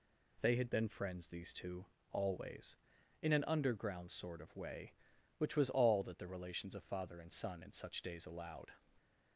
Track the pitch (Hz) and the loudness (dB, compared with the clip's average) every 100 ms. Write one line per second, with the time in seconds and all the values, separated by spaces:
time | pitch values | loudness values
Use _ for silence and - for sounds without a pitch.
0 | _ _ _ - 117 123 120 113 113 - | _ _ _ 2 4 4 4 2 2 0
1 | 98 90 - 85 85 - 90 90 92 _ | -4 -4 -6 -6 -6 -6 -6 -6 -10 _
2 | _ 101 98 92 - - - - _ - | _ 0 0 0 -4 -6 -10 -14 _ -20
3 | _ _ 156 151 - 160 131 113 107 90 | _ _ 4 4 4 2 4 2 -2 -4
4 | 87 - 90 82 78 98 82 76 - _ | -2 -2 -2 -8 -10 -6 -6 -6 -10 _
5 | - - _ _ 151 - 127 - 120 101 | -20 -20 _ _ 0 4 4 8 8 8
6 | 92 87 92 92 90 90 101 98 - 95 | 2 -6 -6 -4 -4 -4 -4 -8 -4 -4
7 | 92 87 85 - 104 87 85 - 90 - | -4 -8 -4 -2 -2 -4 -6 -6 -4 -4
8 | 90 85 87 85 85 76 - - _ - | -4 -6 -6 -6 -6 -8 -10 -16 _ -20
9 | _ _ _ | _ _ _